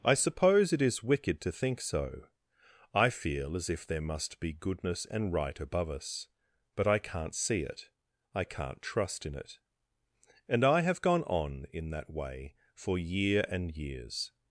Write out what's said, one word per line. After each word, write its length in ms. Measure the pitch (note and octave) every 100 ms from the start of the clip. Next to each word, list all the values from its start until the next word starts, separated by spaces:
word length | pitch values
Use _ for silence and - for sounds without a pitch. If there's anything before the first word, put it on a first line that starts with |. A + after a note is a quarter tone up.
I 100 | -
suppose 580 | C#3+ D#3+ - - G3+ F#3+
it 80 | D3+
is 220 | C3 -
wicked 380 | A2 C#3+ - D#2+
to 100 | F2+
think 300 | - C3 B2
so... 460 | - D2+ C2+ C2+ - _ _ _ - - -
I 160 | G2+ B2
feel 460 | - E2+ C#2+ C#2
as 140 | F2 E2
if 180 | E2+ -
there 140 | D#2+
must 400 | D#2 D#2 - -
be 100 | E2
goodness 540 | D#2 F#2+ F#2 F2+ F2
and 260 | - A2 G#2
right 260 | E2+ C#2+ -
above 320 | C#2 F2 E2
us, 380 | C#2 - - - _ _ _ _
but 120 | - G2+
I 120 | G#2+
can't 340 | - F2+ D#2+
see 280 | - - G#2+
it, 280 | C#2 - - _ _ _ _
I 80 | G2+
can't 380 | F2+ - C2+ -
trust 440 | - - G2 -
in 80 | D#2+
it. 260 | C#2+ - - _ _ _ _ _ _ _ _ -
And 160 | A#2+
I 160 | C3 E3
have 200 | E3+ F3+
gone 220 | F#3 F3
on 440 | - F2 D2 C2+ C#2
in 200 | E2 D#2+
that 180 | D#2 -
way 440 | D#2 C2+ C2 C#2 _ _
for 220 | - - F2+
year 480 | E2+ F#2 G2 G2+ -
and 240 | F#2 F2
years. 600 | D#2+ C#2+ C2 A#1+ - - _ _